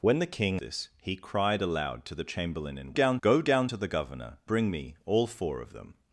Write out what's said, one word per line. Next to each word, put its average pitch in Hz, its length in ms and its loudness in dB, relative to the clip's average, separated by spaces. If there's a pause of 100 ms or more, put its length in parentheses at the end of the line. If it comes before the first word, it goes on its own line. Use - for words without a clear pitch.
When 120 160 6
the 170 100 0
King 98 320 0
this - 280 -8 (140)
he 95 160 -4
cried 101 440 0
aloud 73 440 -2
to - 100 -12
the 82 80 -6
Chamberlain 78 560 -6
in 67 140 -12
down, 131 300 2
"Go 131 200 6
down 131 260 4
to 123 120 -4
the 98 120 -4
Governor 67 560 -4
bring 110 240 2
me 71 260 -4 (120)
all 110 180 4
four 78 340 -4
of 60 140 -12
them." - 220 -16 (180)